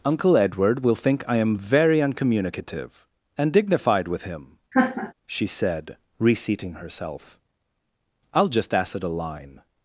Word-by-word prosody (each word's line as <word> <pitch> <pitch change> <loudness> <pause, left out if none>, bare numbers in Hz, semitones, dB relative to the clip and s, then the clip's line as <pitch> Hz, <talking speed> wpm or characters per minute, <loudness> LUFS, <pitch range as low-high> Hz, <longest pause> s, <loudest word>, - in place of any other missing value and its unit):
"Uncle 160 +5 +3
Edward 100 +6 +2
will 120 -2 +4
think 135 +4 0
I 120 - 0
am 110 -1 +2
very 150 +10 +3
uncommunicative 120 -9 -3 0.3
and 150 +2 0
dignified 170 - +2
with 85 -1 -6
him," 80 -4 -13 0.7
she - - -3
said, - - -2 0.2
reseating 110 -5 +1
herself. - - -9 0.9
"I'll - - +4
just - - -1
acid 95 +1 -1
a 90 - -4
line." 75 -5 -9
110 Hz, 130 wpm, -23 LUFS, 90-140 Hz, 0.9 s, will